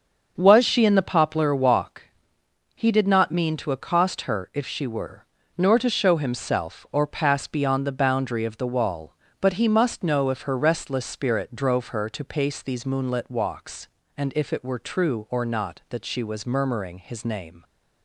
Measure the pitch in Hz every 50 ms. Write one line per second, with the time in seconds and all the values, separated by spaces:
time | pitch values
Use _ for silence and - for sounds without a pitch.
0 | _ _ _ _ _ _ _ - 180 190 208 233 240 - - 247 226 208 202 196
1 | 190 - - 170 156 - - 156 156 147 143 135 131 127 120 98 - - _ -
2 | - _ _ _ _ _ _ _ _ _ _ _ _ _ _ _ - 226 202 214
3 | 196 196 202 190 175 - 165 175 170 160 156 143 - 156 135 - - - 175 170
4 | 185 185 - - - - 113 98 92 _ _ 143 135 - - - 147 123 110 110
5 | 90 78 - - _ _ _ _ _ _ _ - 180 190 220 240 254 247 - -
6 | - 190 175 156 147 123 120 - - - 120 95 82 82 - - - _ - 147
7 | 147 - - - 160 143 143 139 - - - 147 139 135 135 135 139 139 135 131
8 | 135 131 131 135 135 123 123 113 113 113 107 - 131 123 123 127 117 98 87 80
9 | 80 - _ _ _ _ _ _ - 196 180 175 233 220 214 220 240 240 - -
10 | - 165 151 143 139 131 131 - - - 135 127 139 156 165 - - - 135 131
11 | - - - _ 135 127 117 104 92 - 123 113 139 131 123 127 123 - - 110
12 | 104 113 - - 135 _ - 156 139 143 139 - - 135 127 120 - 135 135 135
13 | 131 127 123 123 - _ 123 117 107 92 80 78 _ - - - - _ _ _
14 | _ _ _ - 143 139 - 151 143 - 156 - - 127 127 117 _ - - 190
15 | 180 160 123 110 107 _ - 123 120 117 117 110 101 87 85 - _ _ - 117
16 | - - - 127 117 107 110 107 - 123 127 139 139 135 123 110 98 90 87 92
17 | _ - 123 110 - 117 110 101 87 80 87 87 _ _ _ _ _ _ _ _